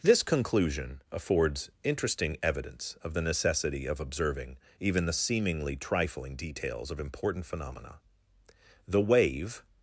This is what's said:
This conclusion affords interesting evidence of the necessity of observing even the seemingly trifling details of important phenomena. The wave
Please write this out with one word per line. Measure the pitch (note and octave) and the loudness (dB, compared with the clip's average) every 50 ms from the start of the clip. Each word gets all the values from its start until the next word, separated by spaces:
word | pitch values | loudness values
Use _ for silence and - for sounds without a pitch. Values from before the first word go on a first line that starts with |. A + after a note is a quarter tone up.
| - | 8
This | F3 A#3+ - - | 8 6 6 6
conclusion | - E3 C#3 A2+ - - G#2+ F2 D#2 C#2 C#2+ C2 B1 C2 C#2 _ _ | 2 2 2 2 4 4 4 4 4 0 -4 -6 -8 -12 -14 _ _
affords | - E2+ - - G2 E2+ D#2+ D2+ C#2+ D2 - - _ _ - | -10 -8 0 4 6 6 6 4 2 -2 -8 -10 _ _ -4
interesting | D3 D3 C#3 - A2+ - - E2+ D2+ D#2 - | -2 -2 0 -2 -2 -2 -2 -2 -4 -2 0
evidence | - D#2+ D2+ D2+ C#2+ - - - - - - - - | 0 0 0 0 -6 -8 -12 -12 -12 -12 -12 -10 -8
of | E2 D#2 | -4 -2
the | F2 | 0
necessity | D#2+ E2 D#2+ - - E2+ D#2 - - D2+ C#2 C#2+ C2 | 0 0 0 2 2 2 0 2 -2 -2 -4 -2 -4
of | C2+ D2+ C#2+ | -4 -4 -4
observing | D#2 C2 C#2 - D#2+ D2+ C#2 C2+ B1+ B1+ C2 - _ - _ _ | -6 -6 -4 -2 -2 -2 -2 -4 -8 -12 -14 -18 _ -20 _ _
even | F#2+ G2+ F2 F2+ E2+ | -2 0 2 2 0
the | E2+ | 0
seemingly | E2 - - - A#2 A2 G#2 F#2 E2 D#2 D2 C#2 C#2+ | -2 -2 -2 0 0 0 0 0 -2 -2 -2 -4 -4
trifling | C#2 - - G2 F2+ E2+ D2+ - - C2+ C2+ C2+ | -6 -4 -2 0 0 0 -2 -2 -8 -10 -10 -10
details | B1+ - D#2+ D2 - - C2 A#1+ A1+ A#1+ - | -8 -8 -8 -8 -6 -6 -6 -6 -6 -8 -8
of | E2 C#2+ | -8 -6
important | D2 C#2 - - - G#2 F2 F2+ D#2 | -8 -8 -8 -4 -4 -4 -4 -4 -6
phenomena. | - - E2 C#2+ C2 B1+ B1 A#1+ A#1+ - - _ _ _ _ _ _ _ _ _ - _ _ _ - - _ _ | -8 -8 -8 -8 -10 -10 -14 -16 -16 -20 -20 _ _ _ _ _ _ _ _ _ -20 _ _ _ -20 -20 _ _
The | - F2+ G2+ | 2 2 2
wave | G#2 G#2 A#2+ B2 G2+ C#2+ C2 C2+ E2+ A2+ - - - _ _ _ | 6 6 6 6 6 4 2 -4 -6 -8 -8 -14 -16 _ _ _